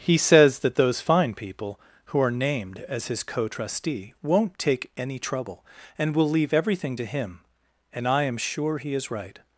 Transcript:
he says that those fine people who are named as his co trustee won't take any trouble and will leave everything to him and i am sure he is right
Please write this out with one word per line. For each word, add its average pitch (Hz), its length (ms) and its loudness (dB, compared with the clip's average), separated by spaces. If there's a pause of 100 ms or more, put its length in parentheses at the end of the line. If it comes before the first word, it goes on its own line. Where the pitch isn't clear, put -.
he 170 140 4
says 151 420 8
that - 180 0
those 127 220 2
fine 160 360 2
people 101 440 -10 (260)
who - 140 -2
are 127 120 2
named 120 580 -4
as 120 160 -6
his 120 160 -6
co - 260 -4
trustee 110 760 -8
won't 185 340 0
take - 400 -2
any 131 220 -8
trouble 117 440 -8 (320)
and 151 200 -2
will 156 120 4
leave 151 280 0
everything 160 420 0
to 117 100 -6
him 104 360 -8 (500)
and 120 160 -4
i 139 160 2
am 127 140 -4
sure 151 400 -4
he 139 160 -6
is 135 180 -4
right 101 280 -10 (200)